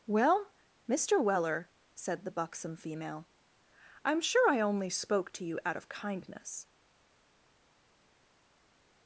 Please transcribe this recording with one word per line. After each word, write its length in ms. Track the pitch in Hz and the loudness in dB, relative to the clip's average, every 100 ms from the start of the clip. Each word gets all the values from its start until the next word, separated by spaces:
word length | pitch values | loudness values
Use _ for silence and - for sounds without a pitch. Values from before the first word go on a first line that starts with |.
| - | 0
'Well, 440 | 214 262 392 403 _ _ _ - | 2 4 4 0 _ _ _ -2
Mister 340 | 294 - 403 | 0 4 4
Weller,' 480 | 208 190 165 156 175 _ _ | 4 2 0 -2 -6 _ _
said 320 | - - 170 | -10 -6 -6
the 60 | 185 | -4
buxom 440 | 175 165 - 170 | -4 -4 -6 -10
female, 520 | 160 165 156 160 156 160 _ _ _ _ _ - - | -8 -10 -8 -8 -10 -14 _ _ _ _ _ -20 -4
'I'm 160 | - 320 | 0 0
sure 300 | - 480 480 | 4 6 6
I 100 | 262 | 4
only 300 | 208 202 190 | 2 0 -2
spoke 420 | - - 202 180 | -6 0 0 0
to 120 | - | -8
you 140 | 170 160 | -6 -4
out 140 | 175 160 | -4 -6
of 120 | - | -8
kindness. 760 | - 208 185 - - - - - _ _ _ _ _ _ _ _ _ _ _ _ _ _ _ _ _ _ _ _ _ _ _ | -8 -6 -6 -8 -14 -12 -12 -14 _ _ _ _ _ _ _ _ _ _ _ _ _ _ _ _ _ _ _ _ _ _ _